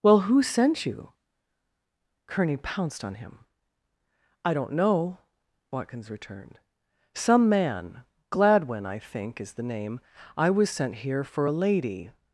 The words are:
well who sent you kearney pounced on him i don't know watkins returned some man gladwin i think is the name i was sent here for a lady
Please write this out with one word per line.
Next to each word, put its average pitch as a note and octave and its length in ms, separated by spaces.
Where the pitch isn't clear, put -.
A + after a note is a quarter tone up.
well G#3 180
who A#3 200
sent C4+ 440
you - 280
kearney D#3+ 320
pounced - 460
on G2 120
him G#2+ 300
i F3 100
don't C#3+ 180
know F3+ 480
watkins A#2+ 400
returned G#2 500
some A#3 360
man B2+ 540
gladwin F3+ 540
i G2 120
think A2 440
is G2+ 120
the A#2 100
name A2+ 360
i D#3+ 120
was G3 200
sent B2+ 260
here C3+ 280
for C#3+ 220
a D3 80
lady D3 600